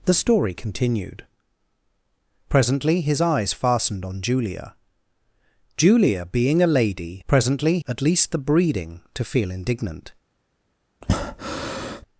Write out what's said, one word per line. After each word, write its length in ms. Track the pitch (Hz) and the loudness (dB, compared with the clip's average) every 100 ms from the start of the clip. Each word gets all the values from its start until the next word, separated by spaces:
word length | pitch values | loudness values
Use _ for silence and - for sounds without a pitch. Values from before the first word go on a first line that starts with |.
The 80 | - | 2
story 400 | 180 - 226 107 | 2 2 2 2
continued:... 720 | 90 110 - 123 113 90 - - _ _ _ _ _ _ _ _ _ _ _ _ | -4 -8 -2 0 0 -4 -12 -20 _ _ _ _ _ _ _ _ _ _ _ _
presently 520 | 139 117 135 147 180 | 2 2 2 2 0
his 200 | 147 143 | 0 0
eyes 320 | 170 143 98 | 2 0 -2
fastened 500 | - 127 120 - 98 | -2 0 0 -2 -6
on 180 | 92 95 | -6 -6
Julia. 540 | 98 127 110 82 67 - _ _ _ _ _ _ _ _ _ - | -2 -2 -2 -6 -12 -18 _ _ _ _ _ _ _ _ _ 2
Julia, 480 | 160 240 175 92 | 6 6 4 0
being 360 | 87 123 123 160 | -2 0 2 4
a 60 | 170 | 4
lady, 560 | 143 110 92 85 95 - | 4 2 0 -10 -10 2
presently 520 | 139 117 135 151 175 - | 2 2 2 0 0 -4
at 140 | 120 | -2
least 300 | 139 180 - | 0 2 0
the 60 | 156 | -2
breeding 640 | 135 156 175 104 82 85 _ | 2 2 2 0 -6 -14 _
to 100 | - | -6
feel 260 | 117 131 95 | -2 0 0
indignant. 640 | 92 92 120 101 80 - - _ _ _ _ _ _ _ _ - - - - - - - - - - - | -4 -4 -4 -4 -8 -16 -20 _ _ _ _ _ _ _ _ -4 -4 -4 -10 -10 -8 -8 -8 -10 -12 -18